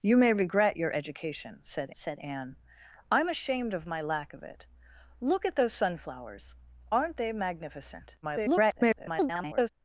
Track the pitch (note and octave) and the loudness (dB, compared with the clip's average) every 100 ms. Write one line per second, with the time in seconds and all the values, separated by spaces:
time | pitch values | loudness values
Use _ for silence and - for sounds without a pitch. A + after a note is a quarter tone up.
0 | G3+ B3 A#3+ G#3 F3+ G3 G#3 - E3 D3+ | 6 6 8 4 2 4 2 2 -2 -2
1 | D3 C#3+ D#3+ D3 A#2 - - - C#3 - | -6 -8 -8 -8 -12 -14 -8 -6 -6 -8
2 | - D3 D3 C#3 C3 C#3+ - - - - | -8 -8 -8 -8 -8 -12 -20 -20 -20 -20
3 | _ A#3+ E4+ D#4 - B3+ A#3+ F#3 D#3+ D#3+ | _ 2 2 -2 -2 -2 -2 -4 -4 -4
4 | D3+ D#3 D3 - - - - - - - | -2 -2 -4 -14 -16 -16 -20 -20 -20 -20
5 | - - B3 F#4 G4 - A#3+ - F#3+ E3+ | -20 -6 0 0 0 2 2 4 2 -2
6 | - B2+ A#2 G2 - - - - - A3+ | -10 -12 -12 -8 -10 -10 -20 -20 0 0
7 | E4 D#4 A3+ A3 F#3 E3+ D#3 D3 - E2+ | 0 -4 -4 -2 -4 -4 -10 -10 -12 -12
8 | - - D3+ D3 G#3+ E4 G#3+ - A#3 G#3+ | -16 -10 -6 -2 2 4 4 4 2 2
9 | - E3 D4+ E3+ - G3 A#3 _ | -2 0 0 0 -2 0 0 _